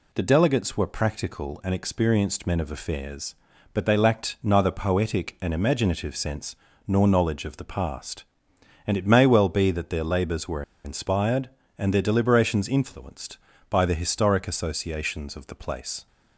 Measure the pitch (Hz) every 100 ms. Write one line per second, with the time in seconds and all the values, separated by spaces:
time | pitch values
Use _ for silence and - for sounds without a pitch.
0 | _ - 107 143 170 131 - - 92 -
1 | 110 - 90 - 73 78 95 92 - -
2 | 113 110 98 - - 82 76 76 - 73
3 | 69 71 - _ _ _ _ - 98 107
4 | 113 113 - - 110 101 92 - 104 95
5 | 110 101 - _ 90 80 110 131 104 80
6 | 76 - 78 73 - - _ _ - 98
7 | 101 92 85 73 78 - - - 85 64
8 | - - - _ _ _ _ _ - 101
9 | 95 117 131 113 98 98 98 87 82 85
10 | 80 90 85 82 - 76 71 _ 71 -
11 | - 98 104 127 127 _ _ - 98 98
12 | 98 113 117 120 113 104 92 135 131 -
13 | 65 - - - _ _ _ 98 90 82
14 | 87 - 104 98 - - 82 78 82 78
15 | 76 78 73 - - - - 65 - -
16 | _ _ _